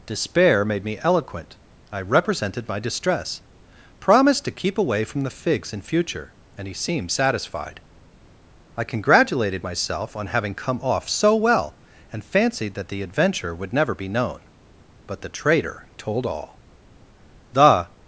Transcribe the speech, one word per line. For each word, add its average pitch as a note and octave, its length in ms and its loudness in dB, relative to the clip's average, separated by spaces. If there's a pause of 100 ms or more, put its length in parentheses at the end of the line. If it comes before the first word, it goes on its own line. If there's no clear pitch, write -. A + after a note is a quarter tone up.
Despair A#2 600 4
made G#2 180 -2
me G#2+ 200 -4
eloquent; E3 540 -2 (340)
I G2 100 -6
represented A2+ 680 0
my G#2 120 -4
distress, A#2+ 640 -4 (580)
promised C4 460 6
to A2+ 60 -2
keep G3 280 -4
away A2 260 2
from - 160 -6
the C3+ 160 -6
figs - 360 -2
in G#2+ 80 -8
future, D#3+ 520 -4 (240)
and G2 100 -10
he F#2+ 60 -10
seemed A2 380 -4
satisfied. A#2 680 -2 (960)
I A#2 80 -4
congratulated A#2+ 800 2
myself F2+ 540 -6
on G#2 120 -6
having G2+ 280 -2
come B2 260 -4
off A#2 280 -2
so G#3+ 260 4
well, G#3+ 420 0 (360)
and G#2+ 100 -8
fancied G3 520 0
that G2 140 -8
the G2 140 -6
adventure F#2+ 500 0
would F#2 200 -6
never C3 220 2
be G2 120 -8
known; A#2 340 -2 (640)
but G2 160 -10
the F2 80 -10
traitor - 680 0
told A#2 280 -4
all. D#2 360 -8 (880)
The B2 380 6 (180)